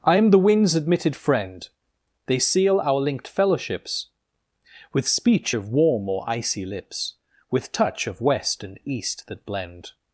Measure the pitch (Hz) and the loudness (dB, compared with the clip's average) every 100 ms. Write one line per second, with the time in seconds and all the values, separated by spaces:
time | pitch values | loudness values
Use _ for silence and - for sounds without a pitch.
0 | - 185 220 190 196 214 208 160 151 170 | 4 4 6 6 6 4 4 2 0 0
1 | 160 131 - 127 95 92 - _ _ _ | 0 -2 0 0 -2 -12 -20 _ _ _
2 | _ _ - 127 - 190 190 190 143 139 | _ _ -2 -2 0 2 2 2 0 0
3 | 143 135 - - 196 160 - 90 - - | -2 -4 -6 0 2 0 -2 -8 -6 -10
4 | - _ _ _ _ _ _ - - 139 | -10 _ _ _ _ _ _ -20 -4 -4
5 | - - 240 208 - 117 101 127 160 117 | -2 0 2 2 0 -4 -2 2 2 2
6 | 98 95 - 117 117 104 95 98 _ - | -2 -4 -4 -6 -4 -6 -6 -10 _ -10
7 | - _ _ _ _ 127 - - 196 - | -10 _ _ _ _ -4 -4 -2 -2 0
8 | - - 120 131 - - 101 98 - 131 | -8 -2 -2 0 -4 -8 -12 -12 -8 -6
9 | - - - 101 - 101 87 87 - _ | -6 -10 -12 -14 -8 -8 -8 -14 -20 _
10 | _ | _